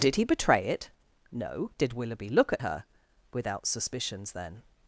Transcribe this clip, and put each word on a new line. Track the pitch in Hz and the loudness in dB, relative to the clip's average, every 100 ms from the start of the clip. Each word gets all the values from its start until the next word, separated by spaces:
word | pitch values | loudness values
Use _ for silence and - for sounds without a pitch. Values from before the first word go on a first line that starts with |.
"Did | 135 | 4
he | 208 | 4
betray | 226 330 - 110 | 2 2 6 4
it?" | 98 - - _ _ _ _ | 4 -4 -6 _ _ _ _
"No." | 120 85 71 220 - | -6 -6 -4 -6 0
"Did | 135 | 0
Willoughby | 120 117 113 104 | 0 -6 -6 0
look | 131 277 | 2 4
at | - | 0
her?" | 101 76 - _ _ _ _ | -2 -4 -10 _ _ _ _
"Without | 123 110 98 - | -4 -4 -4 -4
suspicions | 117 - 127 - 98 101 | -4 -4 -4 -6 -6 -10
then." | 90 85 101 - _ | -10 -10 -12 -20 _